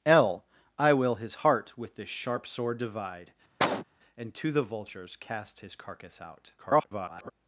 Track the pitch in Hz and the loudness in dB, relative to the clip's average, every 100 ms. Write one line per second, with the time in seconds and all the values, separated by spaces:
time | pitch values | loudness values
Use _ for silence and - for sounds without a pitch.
0 | 151 160 110 87 _ _ _ - 147 139 | 8 8 8 0 _ _ _ 2 4 6
1 | 127 110 113 - 156 120 - - 113 - | 4 0 -6 2 4 4 0 -12 -12 -10
2 | 98 - 127 123 - - 120 117 120 107 | -12 -8 -4 -4 -6 -6 -4 -4 -6 -6
3 | 98 87 87 _ _ _ - - - _ | -8 -10 -18 _ _ _ -2 -2 -8 _
4 | _ - 117 - 156 147 110 110 101 98 | _ -12 -12 -4 0 0 -2 -8 -10 -14
5 | 90 - - 113 104 - 95 - - 87 | -16 -16 -10 -10 -10 -16 -16 -14 -14 -14
6 | 87 - 85 76 - _ - - - 104 | -16 -18 -18 -18 -20 _ 2 2 2 -8
7 | 90 85 - _ | -8 -10 -16 _